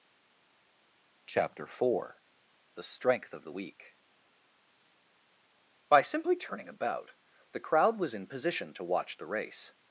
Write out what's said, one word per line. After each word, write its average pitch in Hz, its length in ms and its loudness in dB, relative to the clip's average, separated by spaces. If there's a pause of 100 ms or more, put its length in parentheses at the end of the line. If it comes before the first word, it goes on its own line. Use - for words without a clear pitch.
(1300)
CHAPTER 80 380 0
four 113 560 -2 (540)
THE - 60 -8
STRENGTH - 500 0
OF 73 120 -14
THE 76 100 -12
WEAK - 460 -12 (1900)
By 143 140 10
simply 330 320 0
turning 202 340 -6
about - 440 -6 (400)
the 120 80 -6
crowd 202 400 4
was 151 120 0
in 98 140 -8
position 120 480 -4
to 92 100 -8
watch 85 340 -2
the 76 100 -12
race. - 440 -6 (180)